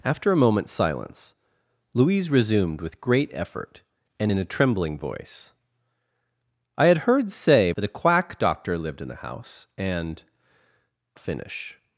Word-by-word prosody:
After 195 +7 0
a 185 - +3
moment's 110 -7 +3
silence, - - -4 0.6
Louise 175 +8 +2
resumed 105 - +2
with 80 0 -10
great 125 +3 +2
effort, - - -9 0.4
and 105 -1 0
in 100 - +1
a 95 - -2
trembling 90 - 0
voice: - - -11 1.2
"I 145 - +5
had 175 -1 +7
heard 245 - +2
say 140 - +4
that 105 - -5
a - - -1
quack 175 - +1
doctor 90 -3 -1
lived 80 -4 -8
in 70 - -10
the - - -12
house, - - -11
and," 85 -4 -5 1.0
Finish. - - -9
110 Hz, 140 wpm, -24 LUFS, -, 1.2 s, had